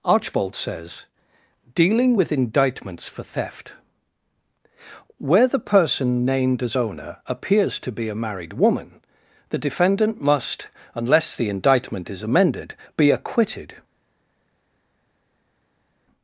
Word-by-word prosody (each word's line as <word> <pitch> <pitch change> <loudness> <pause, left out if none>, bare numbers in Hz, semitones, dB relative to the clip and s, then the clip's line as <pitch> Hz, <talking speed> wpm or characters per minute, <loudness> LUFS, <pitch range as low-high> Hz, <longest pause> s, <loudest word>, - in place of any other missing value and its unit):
Archbold - - +1
says 85 0 -6 0.7
dealing 230 +8 +4
with 185 -5 +1
indictments 130 - -1
for - - -11
theft - - -8 1.4
"Where 190 - +5
the 265 0 -1
person 135 - +2
named 130 -1 +1
as 125 +1 -1
owner 115 -5 -4
appears 200 +1 0
to 125 - -6
be 115 0 -5
a 110 +1 -5
married 95 -7 -6
woman, - - 0 0.5
the - - -2
defendant 195 +9 +1
must, 145 -4 0 0.2
unless 150 +8 +2
the 115 -3 -2
indictment 100 -2 +1
is - - -8
amended, - - +1 0.2
be 145 -2 +5
acquitted... 220 +7 -1
135 Hz, 105 wpm, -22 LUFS, 115-185 Hz, 1.4 s, Where